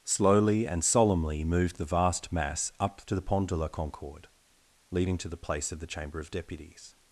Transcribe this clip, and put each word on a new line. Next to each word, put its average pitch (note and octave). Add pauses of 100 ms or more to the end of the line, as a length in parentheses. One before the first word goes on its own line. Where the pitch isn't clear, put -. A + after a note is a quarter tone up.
Slowly G#2+
and E2+
solemnly E2
moved F2
the E2+
vast F2
mass D#2+
up G2
to -
the F#2
Pont G2
de F#2+
la D#2
Concorde, D2+ (640)
leading F#2
to E2+
the D#2
Place -
of D#2+
the D#2+
Chamber D2+
of D2
Deputies. E2 (140)